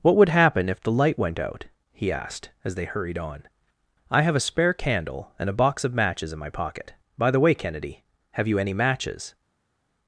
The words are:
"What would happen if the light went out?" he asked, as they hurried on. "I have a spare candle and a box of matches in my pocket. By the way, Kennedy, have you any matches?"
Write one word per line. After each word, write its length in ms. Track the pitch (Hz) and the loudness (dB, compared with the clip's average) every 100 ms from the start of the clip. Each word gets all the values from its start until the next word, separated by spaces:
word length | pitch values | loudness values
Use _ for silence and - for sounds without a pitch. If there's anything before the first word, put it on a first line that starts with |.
"What 140 | 165 | 6
would 140 | 190 190 | 6 6
happen 400 | 165 165 101 92 | 6 4 4 -2
if 120 | 90 | -2
the 100 | - | -2
light 280 | 117 147 - | 2 2 0
went 180 | 90 85 | -4 -2
out?" 280 | - - - _ _ | -6 -8 -18 _ _
he 200 | _ 98 | _ -4
asked, 380 | 73 - - - _ | -4 -6 -14 -16 _
as 80 | 98 | -10
they 120 | 92 | -8
hurried 340 | 85 107 87 85 | -8 -6 -6 -6
on. 240 | 78 71 - _ _ _ _ _ _ | -8 -10 -18 _ _ _ _ _ _
"I 140 | 120 | 2
have 120 | 160 | 2
a 120 | 143 - | 0 0
spare 260 | - 175 | 0 0
candle 580 | 180 143 104 76 67 - _ | 0 -2 -2 -4 -10 -12 _
and 120 | 95 | -4
a 40 | |
box 300 | 98 131 - | 2 0 2
of 100 | 131 | -4
matches 400 | 123 101 85 80 | 0 0 -2 -8
in 60 | 78 | -8
my 100 | 76 | -10
pocket. 440 | - 78 - - - _ - | -8 -8 -8 -16 -20 _ -2
By 140 | 120 | 2
the 80 | 131 | 4
way, 140 | 160 | 4
Kennedy, 500 | 147 90 78 73 - _ _ _ | 2 -4 -8 -10 -14 _ _ _
have 160 | - 110 | -4 0
you 100 | 98 | 0
any 160 | 98 | 0
matches?" 600 | 98 127 131 - - - _ _ _ _ _ _ _ | 0 0 -2 -6 -10 -14 _ _ _ _ _ _ _